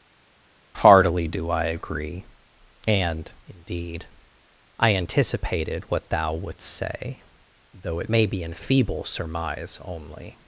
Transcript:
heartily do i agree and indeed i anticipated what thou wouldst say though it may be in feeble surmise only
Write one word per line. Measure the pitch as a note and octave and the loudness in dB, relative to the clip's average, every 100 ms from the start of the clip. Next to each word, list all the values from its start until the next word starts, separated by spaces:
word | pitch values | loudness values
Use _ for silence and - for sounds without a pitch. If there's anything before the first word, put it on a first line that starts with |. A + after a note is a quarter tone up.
| _ _ _ _ _ _ _ - | _ _ _ _ _ _ _ 6
heartily | A2+ G2 F2 F2 E2 | 10 10 8 2 -2
do | - E2 | -2 -2
i | E2 | -2
agree | E2 E2 - D#2 D#2 F2 - - _ _ - _ - | -2 -4 -6 -8 -6 -10 -14 -20 _ _ -20 _ 0
and | G2+ F2 D#2+ D#2+ - - | 0 0 -4 -10 -16 -20
indeed | F#2 D#2+ F2 E2+ E2+ - - _ _ _ _ _ - | -20 -8 -8 -6 -10 -12 -20 _ _ _ _ _ 2
i | A2+ | 2
anticipated | F#2+ F2 - B2+ - - F2+ D#2 E2 - | 4 2 2 2 2 -2 -2 -2 -6 -2
what | E2 - | -4 -2
thou | E2+ D#2+ | -2 -2
wouldst | D#2+ F2+ - - | -4 -6 -4 -2
say | - - - - C3+ - _ _ _ _ | -2 -4 -6 -10 -12 -18 _ _ _ _
though | F#2 F#2 E2 | -10 -6 -4
it | - | 0
may | A2+ G#2+ | 2 2
be | F#2+ | -2
in | E2 | -6
feeble | D#2+ - C3+ G#2 D#2+ | -10 2 2 2 -2
surmise | - - E2 E2 E2 C#2 E2 - - | -2 -4 -4 -4 -4 -6 -6 -6 -8
only | E2+ D2+ D2+ F2+ - | -10 -12 -14 -16 -18